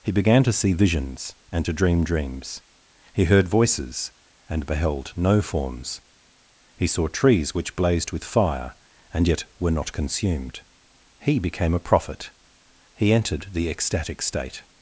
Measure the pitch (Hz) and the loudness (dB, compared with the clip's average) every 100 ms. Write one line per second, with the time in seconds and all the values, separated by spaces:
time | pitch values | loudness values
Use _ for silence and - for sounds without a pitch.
0 | - 98 101 123 120 - 101 87 101 82 | 0 2 6 6 4 2 0 4 4 2
1 | 67 65 - - _ 85 80 80 92 85 | -2 -10 -14 -16 _ -4 -4 0 2 2
2 | 80 82 69 65 - - _ _ _ _ | 2 -2 -4 -10 -12 -16 _ _ _ _
3 | _ - 87 98 90 104 117 - 65 - | _ 0 4 6 6 4 2 0 -6 -10
4 | - _ _ _ _ 78 71 76 82 69 | -12 _ _ _ _ -6 -2 -2 0 -2
5 | 65 - 90 104 - 80 67 62 64 - | -8 -2 2 2 2 -4 -4 -8 -12 -14
6 | _ _ _ _ _ _ _ - 90 - | _ _ _ _ _ _ _ -4 -2 0
7 | 80 - 135 101 76 90 - - 87 87 | -2 2 4 4 2 -4 -6 -2 0 0
8 | - 85 - 117 92 67 64 - _ _ | -2 -8 -2 0 2 -2 -8 -14 _ _
9 | _ 82 85 76 - _ 87 80 - - | _ 0 2 0 -4 _ -2 -2 -4 -6
10 | 73 - 101 76 64 - _ _ _ _ | -6 -2 -2 -2 -6 -14 _ _ _ _
11 | _ _ - 143 85 - 85 85 - 90 | _ _ -2 0 -2 -2 0 0 2 0
12 | - 73 - _ _ _ _ _ _ - | 0 -12 -14 _ _ _ _ _ _ 0
13 | 104 113 110 78 101 90 82 76 - 90 | 2 2 2 -6 -6 -4 -4 -4 -4 -4
14 | 78 76 - 78 65 - - _ | -4 -8 -6 -6 -8 -14 -20 _